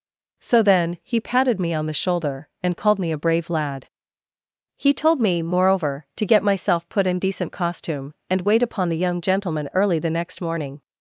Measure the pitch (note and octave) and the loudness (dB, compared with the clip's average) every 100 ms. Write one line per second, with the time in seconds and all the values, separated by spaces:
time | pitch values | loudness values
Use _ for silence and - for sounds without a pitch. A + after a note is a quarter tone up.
0 | _ _ _ _ - A#3 G3+ F#3 E3+ F3 | _ _ _ _ 0 4 4 4 2 -4
1 | _ A#3 - B3 C4 F#3+ E3+ D#3 D#3 D#3 | _ -4 0 0 2 0 -2 -2 -2 -2
2 | - F3 D#3 C3+ D3+ _ F3+ F3+ G#3 G3+ | -2 -2 -2 -6 -12 _ -4 0 0 2
3 | E3+ D#3 E3 E3 E3 E3 D3 C#3 - _ | 0 -2 0 0 0 -2 -2 -6 -12 _
4 | _ _ _ _ _ _ _ _ C#4 C#4+ | _ _ _ _ _ _ _ _ 0 2
5 | D#4 D#4 G#3+ F3 E3 F3+ F#3 F#3+ D#3 C#3 | 2 2 2 2 0 2 2 2 0 -4
6 | _ - F#3+ G#3+ G#3 G3 - E3+ _ G#3+ | _ -6 2 4 4 0 0 -2 _ 0
7 | F#3 F3+ F#3+ - E3+ - F3 F3 - D3 | 0 0 -2 -2 -6 -4 -4 -4 -6 -6
8 | C#3 - _ F#3 F#3 A3 A#3 - F3 E3 | -6 -14 _ -2 2 2 0 -2 -2 0
9 | F3+ F3 F#3 G3 F#3+ D#3 D3 F#3 G3+ E3 | -2 -2 -2 -2 -2 -4 -2 -2 0 0
10 | E3 E3 E3+ - E3+ E3 C#3 C#3 _ _ | 0 -2 -4 -6 -4 -4 -6 -10 _ _